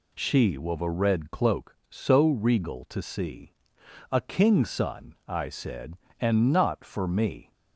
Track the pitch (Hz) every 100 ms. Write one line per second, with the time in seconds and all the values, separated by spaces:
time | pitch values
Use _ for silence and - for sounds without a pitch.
0 | _ - - 139 110 69 82 82 85 85
1 | 101 92 78 - 120 80 - _ _ -
2 | - 131 160 127 110 117 78 64 - 98
3 | - - 85 65 76 _ _ _ - -
4 | - 127 - - 214 202 104 - 87 104
5 | - - - 87 69 - - 62 62 85
6 | _ _ 117 110 120 170 120 76 - -
7 | 92 92 110 58 - _ _